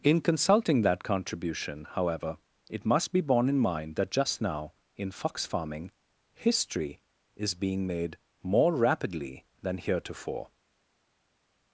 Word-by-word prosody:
In 150 Hz, +3 st, +6 dB
consulting 165 Hz, -, +5 dB
that 90 Hz, -3 st, +3 dB
contribution, 85 Hz, -6 st, -3 dB
however, 85 Hz, -3 st, -2 dB, 0.3 s
it -, -, -7 dB
must 145 Hz, +11 st, +3 dB
be 185 Hz, -, +5 dB
borne 130 Hz, -6 st, +4 dB
in 140 Hz, 0 st, +3 dB
mind 80 Hz, -9 st, -1 dB
that 95 Hz, -1 st, +1 dB
just 135 Hz, +5 st, +1 dB
now, 75 Hz, -8 st, -3 dB, 0.2 s
in 100 Hz, -1 st, -5 dB
fox -, -, -3 dB
farming, 80 Hz, +3 st, -5 dB, 0.4 s
history 230 Hz, -, 0 dB, 0.3 s
is 105 Hz, -2 st, -1 dB
being 95 Hz, +1 st, -2 dB
made 85 Hz, -2 st, -3 dB, 0.2 s
more 110 Hz, -, +4 dB
rapidly 85 Hz, -, 0 dB, 0.2 s
than 95 Hz, -1 st, -3 dB
heretofore. 85 Hz, -, -4 dB
95 Hz, 130 wpm, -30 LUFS, 85-135 Hz, 0.4 s, In